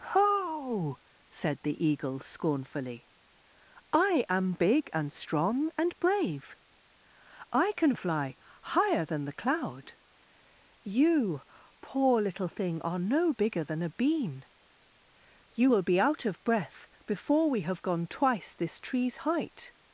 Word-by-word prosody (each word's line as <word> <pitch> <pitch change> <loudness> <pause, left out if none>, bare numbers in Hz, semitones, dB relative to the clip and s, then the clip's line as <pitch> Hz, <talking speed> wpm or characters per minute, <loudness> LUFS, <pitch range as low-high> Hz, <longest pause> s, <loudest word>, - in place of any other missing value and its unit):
"Ho!" 310 - +1 0.3
said 150 -4 -3
the 150 +3 -3
Eagle 145 -3 0
scornfully. 135 -5 -4 0.9
"I 330 -5 +4
am 185 0 +1
big 215 - +3
and 155 -2 -2
strong 200 - 0
and 340 +2 0
brave. 345 - 0 1.0
I 420 - +3
can 310 -10 +3
fly 155 - -3 0.2
higher 370 - +2
than 150 -2 -4
the 145 - -7
cloud. 270 - -3 0.9
You, 235 - +2 0.4
poor 265 -4 +3
little 195 -2 -2
thing, 170 -2 -4
are 170 +2 -2
no 300 - +2
bigger 210 - 0
than 155 +3 -4
a 170 - -2
bean. 235 - -1 1.1
You 250 +3 +5
will 220 -6 +5
be 180 +1 +3
out 285 +4 +2
of 195 -6 -3
breath 230 -5 -1 0.2
before 295 - +2
we 230 -6 +1
have 185 -1 -4
gone 170 -2 -1
twice 255 - 0
this 170 -1 -3
tree's 250 -2 -1
height." 470 +10 -3
205 Hz, 130 wpm, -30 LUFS, -, 1.1 s, You